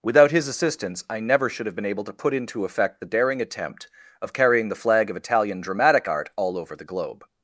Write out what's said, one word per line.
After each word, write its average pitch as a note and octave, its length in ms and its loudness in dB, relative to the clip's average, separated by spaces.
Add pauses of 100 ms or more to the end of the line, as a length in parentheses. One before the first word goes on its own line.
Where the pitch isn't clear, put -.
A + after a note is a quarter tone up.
Without C#3 280 6
his D#3 160 0
assistance B2+ 640 -4
I A2+ 100 -6
never B2+ 280 2
should A2 200 -6
have F#2 80 -6
been G2+ 100 -6
able G2+ 200 -4
to G#2+ 80 -10
put C#3+ 200 -2
into B2 320 -4
effect G2 340 -2
the G#2+ 60 -10
daring B2+ 340 0
attempt - 480 -8 (340)
of G#2 120 -10
carrying A#2+ 360 4
the G2 60 -4
flag A2 340 2
of G2 60 -8
Italian G#2 460 0
dramatic A2 480 2
art D2+ 300 -4
all F#2 200 -2
over D#2 180 -10
the D#2 100 -18
globe. E2+ 400 -8 (180)